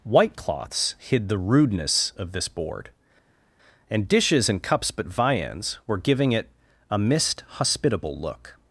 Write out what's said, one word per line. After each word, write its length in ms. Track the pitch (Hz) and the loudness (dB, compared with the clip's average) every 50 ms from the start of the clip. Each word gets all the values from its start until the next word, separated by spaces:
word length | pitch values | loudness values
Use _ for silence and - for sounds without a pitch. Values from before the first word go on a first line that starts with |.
| _ | _
White 320 | 107 110 160 214 220 - | 6 6 6 6 6 0
cloths 600 | - - - 78 67 57 - - - - - - | -8 -6 -6 -6 -6 -8 -8 -6 -4 -4 -4 -6
hid 320 | _ - - 135 120 101 95 | _ -2 0 0 0 0 0
the 80 | 107 | -2
rudeness 720 | 98 90 98 123 147 151 123 101 87 76 69 - - - - _ | -2 2 4 6 6 6 4 2 -2 -2 0 0 0 -2 -2 _
of 140 | - 98 85 | -10 -10 -8
this 160 | 95 92 - | -6 -8 -8
board, 420 | - _ 85 80 78 - - - - _ _ _ _ _ _ _ _ _ _ _ _ _ _ _ _ _ _ _ _ | -6 _ -6 -6 -6 -8 -12 -14 -18 _ _ _ _ _ _ _ _ _ _ _ _ _ _ _ _ _ _ _ _
and 180 | 113 107 101 | -2 -2 2
dishes 420 | - 202 226 214 - 170 135 107 - | 2 2 2 4 4 2 2 4 2
and 120 | 104 90 | 0 -2
cups 280 | - - 156 147 - - | 0 0 0 0 0 -4
but 160 | - - 95 | -6 -6 -8
viands 720 | 87 90 - 120 135 139 101 73 - - 85 107 - - - _ | -4 -2 0 0 2 0 0 -2 -6 -8 -8 -8 -10 -10 -10 _
were 120 | - 107 | -4 -4
giving 340 | 95 - 139 139 127 143 131 | -2 2 0 2 4 4 2
it 180 | 117 113 - - _ _ _ _ _ _ _ _ | 2 0 -2 -6 _ _ _ _ _ _ _ _
a 80 | 104 | -2
mist 460 | 104 104 113 139 156 - - - - - | 0 2 2 2 2 0 -2 -4 -6 -12
hospitable 720 | - - - 139 - - - - 143 113 82 - 78 69 73 | -18 -6 -4 -2 -2 -2 0 0 0 0 0 -4 -8 -8 -6
look. 360 | 80 78 - - - - - _ _ _ | -6 -8 -8 -10 -16 -20 -20 _ _ _